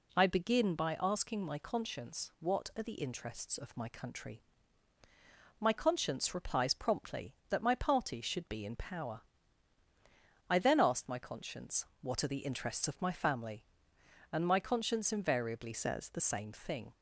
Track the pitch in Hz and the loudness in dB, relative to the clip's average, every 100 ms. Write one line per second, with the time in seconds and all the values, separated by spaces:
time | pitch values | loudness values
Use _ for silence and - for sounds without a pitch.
0 | _ - 190 180 175 247 208 160 160 160 | _ 6 6 6 4 4 4 2 0 0
1 | 185 208 - 214 175 147 - 233 226 - | 0 0 -2 -4 -4 -4 -2 -2 -2 -6
2 | 120 - - _ 165 196 - - 220 214 | -8 -8 -10 _ 0 0 -2 -8 -6 -4
3 | 131 120 117 - - - 127 - 113 - | -4 -4 -8 -8 -10 -10 -8 -6 -6 -6
4 | 123 - 123 110 _ _ _ _ _ _ | -10 -8 -10 -12 _ _ _ _ _ _
5 | - - - - - _ 220 220 311 339 | -20 -20 -20 -20 -20 _ 0 4 2 2
6 | - 131 - 180 - 131 131 - - 202 | -2 -2 -2 -4 0 2 2 2 2 0
7 | - 127 92 - _ 202 226 247 - 277 | -2 -8 -8 -14 _ 0 2 2 4 2
8 | - 117 - - - 110 104 117 - 180 | 2 -6 -4 -6 -4 -6 -6 -6 -6 -4
9 | 131 107 _ _ _ _ _ _ _ _ | -6 -6 _ _ _ _ _ _ _ _
10 | - _ _ _ _ 180 247 302 151 123 | -20 _ _ _ _ 4 6 8 6 4
11 | - 127 - 113 - 123 123 - - _ | -4 -6 -6 -10 -8 -10 -6 -6 -8 _
12 | 135 123 139 139 143 127 120 - - - | -4 -2 0 -2 -2 -2 -4 -2 -4 -2
13 | 180 170 165 127 113 107 _ _ _ _ | -4 2 0 0 -4 -8 _ _ _ _
14 | - - - 160 175 190 - 240 220 226 | -20 -20 -4 0 4 4 4 0 2 0
15 | 208 214 180 127 117 117 117 110 127 - | 0 0 2 2 2 -4 -6 -2 -2 -2
16 | - - - 101 107 - - 143 110 - | -6 -4 -2 -2 -4 -10 -6 -6 -6 -16